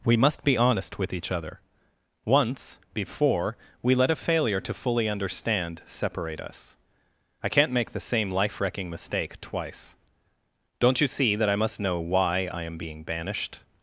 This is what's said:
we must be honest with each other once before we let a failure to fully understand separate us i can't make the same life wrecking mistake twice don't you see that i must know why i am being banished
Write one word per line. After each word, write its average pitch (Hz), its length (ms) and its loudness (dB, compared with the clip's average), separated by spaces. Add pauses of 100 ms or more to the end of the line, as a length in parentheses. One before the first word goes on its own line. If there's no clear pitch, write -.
we 117 140 6
must 135 260 2
be 135 140 4
honest 117 400 2
with 92 160 -2
each 90 180 -4
other 82 300 -4 (640)
once 127 540 0 (140)
before 104 640 0 (260)
we 127 120 4
let 127 160 4
a 156 40 2
failure 135 460 0
to - 120 -6
fully 120 360 0
understand 95 760 -2
separate 82 560 -4
us - 360 -14 (680)
i - 60 0
can't 139 220 4
make 123 200 0
the 101 100 -4
same 107 300 0
life 98 300 0
wrecking 95 280 -2
mistake 82 520 -4
twice - 540 -8 (840)
don't 127 220 4
you 147 60 4
see 120 280 0
that 107 140 2
i 101 60 4
must 107 240 0
know 92 200 0
why 90 540 2
i 85 100 -4
am 82 140 -6
being 80 260 -8
banished 82 560 -6 (240)